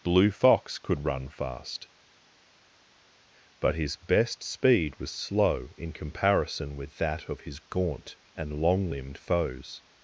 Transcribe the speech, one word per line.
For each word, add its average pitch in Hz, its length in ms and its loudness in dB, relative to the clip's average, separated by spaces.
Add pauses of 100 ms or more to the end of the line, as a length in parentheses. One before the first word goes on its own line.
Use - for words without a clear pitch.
Blue 92 280 6
Fox - 480 2
could 73 260 -2
run 67 220 -2
fast, - 600 -8 (1700)
but 71 160 0
his 76 200 -4
best - 460 0
speed 98 580 2
was 71 120 -8
slow 80 640 0
in 80 140 -6
comparison 76 840 0
with 71 220 -10
that 78 320 -2
of 73 120 -6
his 73 180 -10
gaunt - 580 -4 (180)
and 76 240 -6
long 90 300 2
limbed 69 300 -6
foes. 73 680 -2 (200)